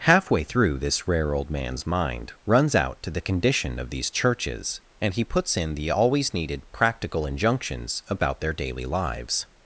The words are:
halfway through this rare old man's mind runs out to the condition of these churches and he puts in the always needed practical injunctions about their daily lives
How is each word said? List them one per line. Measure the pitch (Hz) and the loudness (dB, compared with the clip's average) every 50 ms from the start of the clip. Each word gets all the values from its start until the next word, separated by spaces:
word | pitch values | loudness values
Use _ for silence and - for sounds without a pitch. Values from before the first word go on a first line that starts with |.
| - | 6
halfway | - 170 190 - - 127 85 73 | 6 6 6 6 2 2 2 2
through | - - 123 117 85 71 65 | 0 2 4 4 4 4 0
this | 69 73 - - - | 0 -2 -2 -2 0
rare | - 87 82 78 73 73 | 2 2 2 4 2 2
old | 71 71 76 | 0 0 -2
man's | 78 71 65 62 64 64 - | -4 -4 -4 -4 -6 -4 -2
mind | 80 87 90 85 69 60 58 58 - - - _ | 0 0 0 0 0 -2 -6 -8 -12 -16 -10 _
runs | - 110 127 151 151 135 | 4 6 6 6 6 4
out | 98 67 65 - - - | 2 2 0 -4 -8 -8
to | 90 | -6
the | 78 - | -6 -4
condition | - - 95 90 - 127 135 - - 73 62 | -2 0 0 2 2 2 2 2 -2 -4 -6
of | 62 62 62 | -6 -6 -6
these | - 131 - - | -6 -6 -6 -4
churches | - - - 123 120 - - - - 110 95 - - - _ _ _ - | -4 0 0 0 0 0 -4 -6 -4 -6 -6 -8 -8 -8 _ _ _ -4
and | 107 104 90 | -4 -2 0
he | 117 113 | -2 -4
puts | - - 180 180 - - | 0 0 -2 0 0 -2
in | 98 82 78 76 | 0 0 -2 -2
the | 73 76 80 | -4 -2 -2
always | 76 95 113 123 135 143 135 - - | 2 2 2 2 2 0 0 -2 -2
needed | 87 80 69 71 69 - - | -2 -2 -2 -6 -8 -8 -14
practical | - - 117 113 113 - - 85 - 82 78 | -2 0 0 0 0 -2 -6 -4 -2 -2 -2
injunctions | 71 71 69 101 113 127 127 - - 67 62 60 60 - - - | -2 -2 2 2 2 2 2 -2 -6 -8 -6 -6 -6 -8 -8 -4
about | - 104 - - 69 65 - | -6 -2 0 0 -2 -2 -2
their | 76 80 | -4 -4
daily | 82 - 73 65 60 64 64 | -2 -2 -4 -4 -4 -6 -4
lives | 64 76 92 92 69 58 58 60 60 - - - - _ _ _ | -4 -2 -2 -2 -2 -4 -6 -6 -4 -4 -4 -4 -8 _ _ _